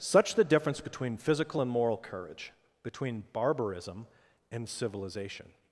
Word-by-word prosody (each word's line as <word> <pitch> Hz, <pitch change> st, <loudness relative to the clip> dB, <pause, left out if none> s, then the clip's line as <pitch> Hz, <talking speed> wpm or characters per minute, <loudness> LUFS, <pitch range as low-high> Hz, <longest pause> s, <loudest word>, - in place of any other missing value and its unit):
Such 200 Hz, +1 st, +7 dB
the 220 Hz, -, +7 dB
difference 150 Hz, -4 st, +3 dB
between 130 Hz, -6 st, -5 dB
physical 155 Hz, +4 st, +1 dB
and 125 Hz, -2 st, +1 dB
moral 120 Hz, -3 st, +2 dB
courage, -, -, -11 dB, 0.3 s
between 115 Hz, -6 st, -5 dB
barbarism 105 Hz, -, -1 dB, 0.4 s
and 115 Hz, -1 st, -7 dB
civilization. 100 Hz, -3 st, -6 dB
120 Hz, 125 wpm, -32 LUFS, 105-150 Hz, 0.4 s, Such